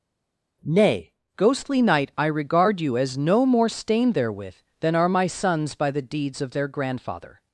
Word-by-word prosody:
"Nay, 190 +4 +2 0.2
ghostly 255 +5 +2
knight, 150 - +3
I 145 - +1
regard 165 +6 +1
you 135 -6 -2
as 130 0 -2
no 190 - +3
more 235 -3 +3
stained 230 +2 0
therewith 100 - -4 0.3
than 160 0 0
are 165 +1 +3
my 185 0 +1
sons 160 - -2
by 145 +2 -1
the 145 +1 -4
deeds 140 0 -6
of 140 -3 -5
their 140 +2 -3
grandfather." 130 - -8
155 Hz, 165 wpm, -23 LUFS, 140-200 Hz, 0.3 s, knight